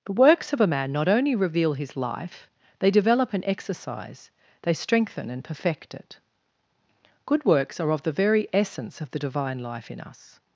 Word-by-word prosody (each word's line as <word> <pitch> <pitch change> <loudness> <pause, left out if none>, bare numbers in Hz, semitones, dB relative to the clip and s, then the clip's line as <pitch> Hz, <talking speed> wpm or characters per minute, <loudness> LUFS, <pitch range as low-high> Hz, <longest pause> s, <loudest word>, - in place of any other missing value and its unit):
The 200 - -5
works 295 - +6
of 285 - -1
a 215 - +6
man 135 -4 -1
not 150 +3 -1
only 250 +8 +3
reveal 170 -6 +1
his 140 -1 -8
life, 130 +7 -7 0.3
they 195 - +4
develop 230 +4 +4
and 190 -2 -2
exercise, 195 -1 -7 0.3
they 170 - +2
strengthen 225 - -1
and 125 +1 -8
perfect 160 +1 -5
it. - - -16 1.1
Good 295 0 0
works 135 +3 +2
are 155 -2 0
of 155 -3 -1
the 160 - -1
very 210 +6 +2
essence 195 -1 -2
of 155 - -9
the 150 - -5
Divine 135 -2 -4
life 120 -1 -9
in - - -11
us. - - -19
175 Hz, 180 wpm, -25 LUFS, 145-215 Hz, 1.1 s, works